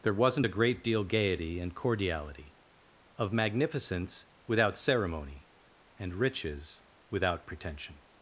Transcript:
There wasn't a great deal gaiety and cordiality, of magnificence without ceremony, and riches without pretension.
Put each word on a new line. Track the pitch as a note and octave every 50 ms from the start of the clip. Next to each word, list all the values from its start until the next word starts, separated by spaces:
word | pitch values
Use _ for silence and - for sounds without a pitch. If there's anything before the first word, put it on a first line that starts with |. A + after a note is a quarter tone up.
| -
There | A2 G2
wasn't | G2+ B2 C3 B2 D3+ B2+
a |
great | G#2+ E2+ G2+ A#2 A#2+ B2 - -
deal | A2+ A2 G#2+ G2+
gaiety | F2 A2 A2 G#2 G2 F2+ D#2+ E2 D#2+ E2+ F2
and | F2 F2+ E2+
cordiality, | - - B2+ A#2 G2+ G2 F2+ E2 D#2 D2+ D2+ D2 - D2+ - - - - - - - - - - - - - -
of | - A2+ F#2+ G#2+
magnificence | A2+ A2 A2 G#2 A#2+ D3 - - C#3 - - F#2 F2 F2+ F2 - - - - - - -
without | - A2+ A2 A2 G2+ F#2
ceremony, | - - - C3+ A#2+ G2+ F2 E2 D#2 D2 C#2 C#2 C#2 - - - - - - - - - - -
and | - G2+ F#2 F2
riches | F#2 A#2+ C3 C3 - - D#2+ D2 C#2+ D2+ - - - - - - - - _
without | A2 F#2+ F#2 F2+ E2+ E2 -
pretension. | - F2 - - F2 D#2 D2 - - - - - - - -